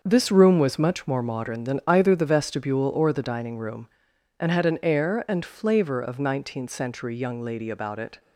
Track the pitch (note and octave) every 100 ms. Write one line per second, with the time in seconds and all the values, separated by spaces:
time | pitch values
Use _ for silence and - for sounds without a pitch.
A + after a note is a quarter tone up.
0 | F#3+ A#3+ - F#3+ F#3 F3+ C3+ - D#3 F#3
1 | - C3 A#2+ A2+ A2+ A#2 A#2+ C#3 - F3+
2 | F#3+ F3+ D3 D3+ D3 D3 C3+ C3+ C3+ -
3 | D#3 C#3+ B2+ A#2 A#2 A#2 A2 A2+ A#2 _
4 | _ _ _ _ E3+ F3 E3+ D#3+ E3+ D3
5 | D#3+ A3+ - F3+ - - G#3+ A3 E3 B2+
6 | B2 B2 C#3+ C3+ C3+ C#3 B2 - B2+ B2
7 | B2 A#2 B2+ A#2+ A#2+ A#2 A2 G#2 G#2+ G#2+
8 | A2+ - _